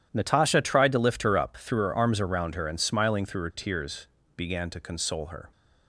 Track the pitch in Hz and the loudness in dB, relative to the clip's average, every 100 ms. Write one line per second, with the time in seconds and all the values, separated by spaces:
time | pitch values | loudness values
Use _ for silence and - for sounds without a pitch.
0 | _ 110 - 143 151 160 - 139 139 131 | _ -4 2 4 6 4 4 4 4 4
1 | 120 - 113 95 65 - - 120 98 113 | 2 2 2 2 0 -8 -4 0 0 2
2 | 117 104 92 90 85 82 78 80 - 110 | 2 2 0 0 -2 -4 -6 -2 -2 2
3 | 110 104 98 98 85 - 104 87 71 - | 2 0 -2 -4 -6 -6 -4 -4 -6 -12
4 | - _ _ - 87 90 87 82 - 82 | -16 _ _ -8 -6 -4 -6 -8 -10 -6
5 | - 80 78 85 - _ _ _ | -4 -6 -8 -12 -16 _ _ _